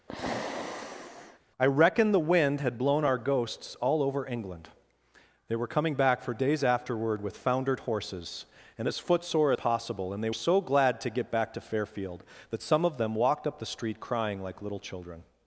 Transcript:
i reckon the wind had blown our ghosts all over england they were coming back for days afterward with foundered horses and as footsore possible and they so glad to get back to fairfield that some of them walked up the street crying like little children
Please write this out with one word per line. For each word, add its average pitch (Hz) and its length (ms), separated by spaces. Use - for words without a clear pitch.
i 131 80
reckon 165 440
the 196 100
wind 151 400
had 127 180
blown 143 260
our 131 140
ghosts 120 580
all 143 260
over 139 240
england 98 440
they 117 100
were 113 120
coming 151 260
back 131 260
for 123 140
days 135 300
afterward 113 580
with 101 140
foundered 131 440
horses 98 680
and 113 120
as 151 100
footsore 160 540
possible 117 600
and 104 100
they 110 100
so 180 280
glad 135 400
to 127 80
get 113 220
back 113 240
to 110 60
fairfield 98 640
that 113 100
some 160 240
of 151 140
them 110 160
walked 131 320
up 143 120
the 113 60
street 110 340
crying 107 420
like 92 200
little 101 180
children 87 440